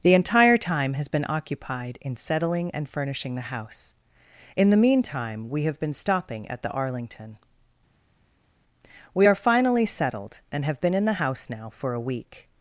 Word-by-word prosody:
The 180 - +8
entire 235 +6 +7
time 145 -11 -1
has 145 0 -2
been 145 0 -2
occupied 135 -5 -6
in 130 -4 -7
settling 170 +6 -1
and 150 -4 -6
furnishing 140 -3 -4
the 125 -1 -7
house. 115 -4 -7 0.6
In 195 +1 +6
the 205 - +6
meantime 130 - +2
we 150 +1 -2
have 155 -2 -2
been 155 -1 -3
stopping 175 - -2
at 125 -1 -8
the - - -4
Arlington. 120 -5 -6 1.8
We 195 +2 +6
are 200 -1 +8
finally 235 +2 +3
settled, 110 - -2
and 145 0 -3
have 150 -3 -3
been 175 +1 +1
in 195 +2 +1
the 215 -4 0
house 130 -6 -1
now 110 -2 -10
for 125 +3 -5
a 120 - -4
week. 125 -1 -8
145 Hz, 170 wpm, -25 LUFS, 125-185 Hz, 1.8 s, The